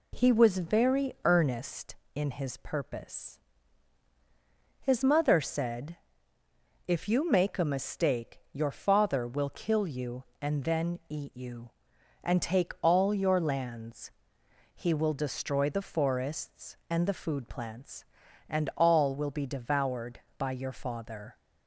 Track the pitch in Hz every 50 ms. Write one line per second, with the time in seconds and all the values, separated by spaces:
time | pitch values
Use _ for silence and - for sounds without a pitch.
0 | _ _ - - 247 254 233 214 233 220 180 185 175 - - 220 240 254 262 277
1 | 277 - - _ - 175 180 175 160 139 120 117 - - - - - - - -
2 | _ _ _ 147 147 143 - - 139 127 - - _ - - 147 131 _ - 110
3 | - - - - - - - _ _ _ _ _ _ _ _ _ _ _ _ _
4 | _ _ _ _ _ _ _ _ _ _ _ _ _ _ _ _ - 269 262 -
5 | - 262 294 320 311 - 202 160 - - - - 143 120 117 120 139 151 170 _
6 | _ _ _ _ _ _ _ _ _ _ _ _ _ _ _ _ _ - 175 160
7 | - - 220 262 320 349 262 185 185 202 - - 165 151 143 135 - - - _
8 | 170 151 127 120 117 - - - _ _ - 135 151 143 - - - - 196 208
9 | 214 202 - 127 120 120 120 143 143 139 - - - - 220 214 202 170 131 127
10 | 123 120 120 127 - _ _ _ 143 147 151 147 123 160 165 160 165 170 175 -
11 | _ _ 151 151 143 139 _ 127 127 123 120 117 120 120 _ _ _ _ _ _
12 | _ _ _ _ - - 180 180 - - 180 185 175 - - _ - 165 175 185
13 | 190 202 208 196 190 190 185 180 165 151 139 135 127 123 117 117 113 113 - -
14 | - - _ _ _ _ _ _ _ _ _ _ _ _ _ - - 175 165 147
15 | 160 156 151 135 151 135 - - - - 143 139 143 147 143 196 190 - - 165
16 | 143 135 131 127 127 143 156 - - - _ _ - - - _ _ _ 170 170
17 | 175 190 180 - - 170 147 139 120 - - - 117 113 110 117 - - - -
18 | - _ _ _ - - - - _ - 156 156 156 139 - - 170 170 170 160
19 | 143 139 135 139 147 143 139 151 139 131 147 131 117 - 147 143 139 131 127 120
20 | 117 123 120 - _ _ _ _ 139 131 131 123 131 131 123 - - 127 117 117
21 | 113 - 113 104 104 110 - _ _ _ _ _ _